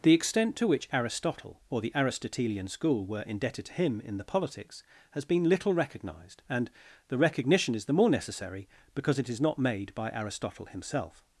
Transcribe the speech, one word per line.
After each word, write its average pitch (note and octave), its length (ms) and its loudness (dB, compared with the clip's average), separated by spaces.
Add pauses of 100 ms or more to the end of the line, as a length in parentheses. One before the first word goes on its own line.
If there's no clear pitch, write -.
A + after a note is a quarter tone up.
The D#3+ 100 8
extent A3 420 2
to A#3 100 0
which D#3+ 260 2
Aristotle A#2+ 760 -4
or B2+ 100 0
the A2+ 140 -2
Aristotelian A#2 720 0
school A#2+ 380 0
were G#2 160 -6
indebted A2 440 -4
to - 80 -16
him C#3 300 0
in G#2 140 -6
the G2+ 60 -6
Politics - 580 -4 (300)
has C#3 140 -6
been F3 220 4
little F#3 280 4
recognised, F#2 760 -6
and B2 220 0 (380)
the B2+ 100 -2
recognition D3+ 560 4
is G#2 100 -6
the C#3 80 0
more G#3+ 160 6
necessary G2 580 -2 (280)
because C#3 240 0
it A#2+ 100 -2
is A#2 100 -4
not D3+ 200 2
made G#2 340 -2
by A2+ 160 -4
Aristotle G#2+ 560 -6
himself. - 580 -6 (160)